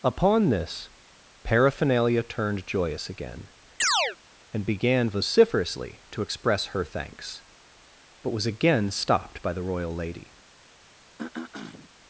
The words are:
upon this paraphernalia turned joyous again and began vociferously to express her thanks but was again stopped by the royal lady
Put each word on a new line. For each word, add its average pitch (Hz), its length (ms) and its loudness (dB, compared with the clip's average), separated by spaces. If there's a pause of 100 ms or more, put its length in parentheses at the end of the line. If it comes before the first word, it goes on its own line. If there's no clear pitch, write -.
upon 196 460 4
this 85 400 -2 (540)
paraphernalia 120 800 4
turned 104 420 -2
joyous 82 440 -2
again 85 420 -10 (1000)
and 104 140 -4
began 120 440 2
vociferously 98 1000 2
to - 120 -6
express - 460 -2
her 92 160 -2
thanks - 600 -10 (800)
but - 80 -4
was 113 160 -2
again 110 420 2
stopped - 540 -2
by 90 100 -2
the 90 80 -6
royal 87 320 -4
lady 85 400 -8 (1800)